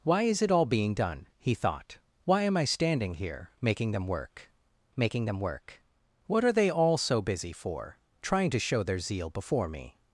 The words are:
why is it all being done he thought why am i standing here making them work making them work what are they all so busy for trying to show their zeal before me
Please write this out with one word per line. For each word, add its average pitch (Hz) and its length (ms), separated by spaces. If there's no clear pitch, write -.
why 180 200
is 220 180
it 208 100
all 175 140
being 107 300
done 87 320
he - 160
thought - 460
why 190 160
am 202 160
i 156 80
standing 127 500
here 78 360
making 113 300
them 98 160
work 82 440
making 117 280
them 101 160
work - 420
what 226 180
are 247 80
they 208 180
all 165 280
so 117 240
busy 90 300
for 73 460
trying 190 280
to 120 100
show 117 220
their 92 180
zeal 87 300
before 101 380
me 73 320